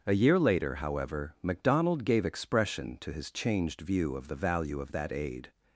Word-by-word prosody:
A 100 - +4
year 130 - +7
later, 85 - +3
however, 75 +1 -5
Macdonald 140 - +2
gave 115 -4 +4
expression 65 -1 -1
to - - -8
his - - -8
changed 95 -9 -2
view 90 -8 -1
of 65 0 -9
the 75 - -6
value 75 -1 -1
of 70 - -10
that - - -4
aid. 65 -4 -6
80 Hz, 175 wpm, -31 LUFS, 70-100 Hz, -, year